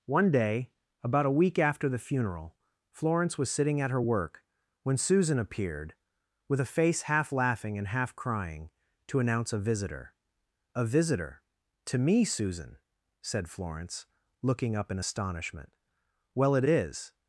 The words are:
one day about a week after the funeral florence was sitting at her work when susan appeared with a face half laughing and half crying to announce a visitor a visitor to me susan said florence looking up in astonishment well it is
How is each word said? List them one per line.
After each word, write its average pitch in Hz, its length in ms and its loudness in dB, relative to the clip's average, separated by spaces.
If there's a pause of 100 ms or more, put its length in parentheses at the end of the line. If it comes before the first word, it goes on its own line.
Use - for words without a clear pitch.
one 175 260 4
day 117 400 2 (320)
about 139 240 2
a 139 100 4
week 175 220 4
after 147 280 2
the 127 120 0
funeral 92 560 -2 (340)
florence 165 480 0
was 135 140 -2
sitting 147 280 2
at 135 120 0
her 131 100 2
work 113 440 0 (380)
when 135 140 2
susan 160 420 4
appeared 80 560 -4 (540)
with 139 100 2
a 131 80 0
face 165 360 2
half 151 300 0
laughing 123 440 -2
and 101 120 -4
half 123 280 -4
crying 85 540 -6 (380)
to 135 120 0
announce 117 320 0
a 110 60 -2
visitor 98 560 -4 (600)
a 120 120 0
visitor 113 560 0 (420)
to - 140 -2
me 185 260 4
susan 87 540 -4 (440)
said 92 280 -6
florence 85 560 -10 (340)
looking 123 360 -2
up 104 160 -2
in 95 80 -2
astonishment 87 760 -6 (640)
well 139 200 4
it 131 100 4
is 135 480 0 (160)